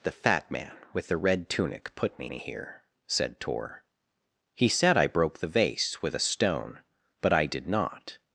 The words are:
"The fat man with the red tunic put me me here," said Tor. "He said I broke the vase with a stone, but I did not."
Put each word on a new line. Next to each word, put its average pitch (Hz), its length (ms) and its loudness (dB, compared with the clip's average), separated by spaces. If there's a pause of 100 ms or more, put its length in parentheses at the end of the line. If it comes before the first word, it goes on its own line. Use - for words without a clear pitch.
"The 87 80 -2
fat 92 380 0
man - 220 -6 (220)
with 90 140 -4
the 87 100 2
red 92 300 2
tunic - 480 -4
put - 220 -4
me 64 100 -10
me 64 100 -8
here," - 460 -12 (240)
said - 320 -4
Tor. - 440 -8 (680)
"He 120 160 2
said 175 280 4
I 76 100 6
broke 82 320 0
the 87 80 -4
vase 80 560 0
with 82 120 -2
a - 40 -4
stone, 67 600 -2 (420)
but 90 120 4
I 78 140 4
did 71 200 -6
not." - 500 -4 (180)